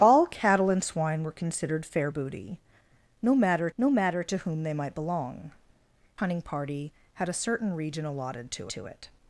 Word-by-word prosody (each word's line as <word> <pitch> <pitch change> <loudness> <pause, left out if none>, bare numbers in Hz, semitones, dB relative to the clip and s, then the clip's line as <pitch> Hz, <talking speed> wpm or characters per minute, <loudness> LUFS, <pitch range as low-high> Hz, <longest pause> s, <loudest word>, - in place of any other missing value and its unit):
All 260 +10 +11
cattle 195 - +4
and 190 0 +2
swine 160 -1 0
were 155 - -4
considered 160 -1 -3
fair 155 -3 0
booty, 145 +4 -6 0.6
no 250 +3 +5
matter 180 -9 +4
no 255 +4 +4
matter 185 -9 +3
to 190 +3 -2
whom 160 -3 -4
they 155 - -2
might 145 -2 -4
belong. 155 -2 -5 0.6
Hunting 175 -4 -1
party 145 0 -6 0.2
had 185 -1 -2
a 180 - -2
certain 230 -3 0
region 155 -1 -5
allotted 130 -4 -7
to - - -6
to - - -7
it. - - -15
165 Hz, 175 wpm, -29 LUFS, 150-190 Hz, 0.6 s, All